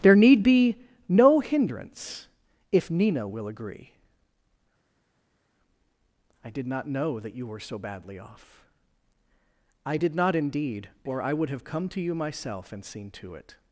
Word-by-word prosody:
There 195 0 +10
need 225 +2 +9
be 250 -2 +5 0.3
no 260 +11 +7
hindrance 295 +1 -4 0.4
if 185 -4 +2
Nina 175 - 0
will 105 +1 -9
agree. 105 -2 -13 2.5
I 115 - -14
did 130 +3 -9
not 130 +2 -6
know 140 -3 -4
that 110 -1 -13
you 125 0 -10
were 110 -1 -13
so 110 - -10
badly 100 -1 -13
off. 95 - -21 1.4
I 150 +2 -3
did 165 0 -2
not 180 0 +1
indeed, 145 -9 -4 0.2
or 130 -1 -6
I 130 +3 -3
would 155 +1 -2
have 140 -3 -9
come 165 +4 -6
to 190 - -7
you 175 -1 -4
myself 150 - -8
and 100 -2 -13
seen 100 -1 -14
to 95 -4 -16
it." - - -20
145 Hz, 155 wpm, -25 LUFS, 110-180 Hz, 2.5 s, There